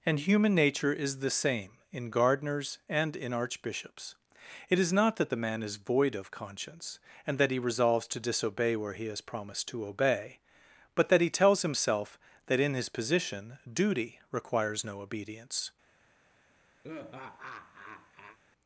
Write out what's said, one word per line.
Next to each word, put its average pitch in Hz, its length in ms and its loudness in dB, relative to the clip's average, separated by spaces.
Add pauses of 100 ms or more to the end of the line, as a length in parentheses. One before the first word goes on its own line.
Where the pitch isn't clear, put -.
And 156 140 2
human 208 360 4
nature 143 360 4
is 139 280 -2
the 135 100 -2
same 120 420 -2 (200)
in 123 180 -8
gardeners 139 720 0 (100)
and 156 260 0
in 123 180 -4
archbishops. - 840 -6 (520)
It 180 120 4
is 175 120 2
not 214 260 2
that 165 120 0
the 127 80 -2
man 113 260 -2
is 104 140 -6
void 120 400 2
of 98 160 -10
conscience - 680 -12 (280)
and 139 100 -2
that 135 140 4
he 127 80 0
resolves 117 480 2
to 123 120 -6
disobey 117 560 0
where 104 180 -4
he 110 140 -6
has 104 120 -8
promised 104 480 -10
to 113 180 -6
obey, 107 540 0 (560)
but 165 140 4
that 175 120 8
he 170 80 2
tells 196 320 6
himself 120 560 -2 (280)
that 131 140 2
in 143 140 2
his 123 140 -2
position 117 680 -4 (140)
duty 135 480 0 (120)
requires 107 520 -2
no 101 180 -10
obedience. 107 680 -8 (3000)